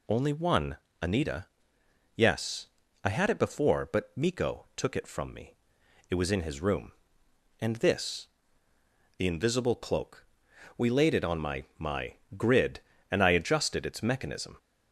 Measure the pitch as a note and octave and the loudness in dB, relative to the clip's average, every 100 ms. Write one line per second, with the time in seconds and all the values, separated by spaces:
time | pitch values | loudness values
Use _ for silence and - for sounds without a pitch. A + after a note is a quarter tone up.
0 | - A2+ C#3+ D3 E3+ A#2+ C#2+ C#2+ _ _ | 0 0 0 0 2 2 0 -6 _ _
1 | E2 A2 D3+ C2 - _ _ _ _ _ | 0 0 0 -4 -10 _ _ _ _ _
2 | _ - A2 D2 - - - _ _ _ | _ 2 4 4 -6 -10 -14 _ _ _
3 | - G#2+ G#3 G#3 A2 - C#3+ C#2+ C#2 G#2+ | -4 0 0 0 -2 2 2 2 0 -2
4 | - - E3+ - D2 A#1 - - C3 - | -2 -2 -2 0 -2 -4 -12 -6 -4 -4
5 | - - C#2+ - - _ _ _ _ _ | -6 -8 -8 -10 -18 _ _ _ _ _
6 | _ F2+ F2+ G2+ D#2+ C#2 F#2 E2+ A1+ _ | _ -2 2 0 -2 -2 0 -2 -4 _
7 | _ _ _ _ _ _ A2+ A2 - - | _ _ _ _ _ _ -4 0 0 0
8 | - - - _ _ _ _ _ _ _ | -4 -10 -14 _ _ _ _ _ _ _
9 | _ _ F#2 E2 A#2 B2 A#2+ A2 - E2 | _ _ -2 0 0 0 0 -2 -2 -2
10 | - - _ _ _ - - - A#2+ B2+ | -2 -16 _ _ _ -20 -18 -2 0 4
11 | D#3 A#2 F2 D#2+ D2+ C2+ - _ D#2 C#2 | 4 2 0 -2 -2 -6 -8 _ -4 -4
12 | B1 - _ G2 A2+ B2 C#2 B1+ _ _ | -6 -12 _ -2 4 4 4 -4 _ _
13 | _ G2 F#2 F2 E2 D#3 - E2 D2 - | _ 4 6 4 2 0 0 -2 -6 -4
14 | A2+ C3 - - - - _ _ _ | -2 -2 -4 -8 -10 -16 _ _ _